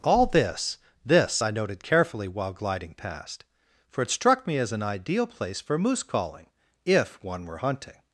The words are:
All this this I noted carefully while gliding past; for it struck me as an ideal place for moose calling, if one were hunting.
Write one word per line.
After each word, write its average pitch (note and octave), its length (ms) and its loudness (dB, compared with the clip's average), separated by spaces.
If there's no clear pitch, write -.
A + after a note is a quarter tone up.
All A3+ 220 6
this B2 520 0
this C3+ 380 4
I G#2+ 100 0
noted G#2 320 -4
carefully C3+ 440 2
while F#2+ 260 -4
gliding F2+ 400 -4
past; - 500 -12
for - 120 -4
it A#2+ 80 -2
struck B3 380 2
me D3+ 100 -2
as A#2 140 0
an G#2+ 100 -4
ideal G#2 460 -2
place G2 320 -8
for D3+ 180 -4
moose A#3 260 0
calling, E2+ 460 -6
if E3+ 360 2
one F2+ 220 -8
were E2 140 -10
hunting. C3+ 400 -4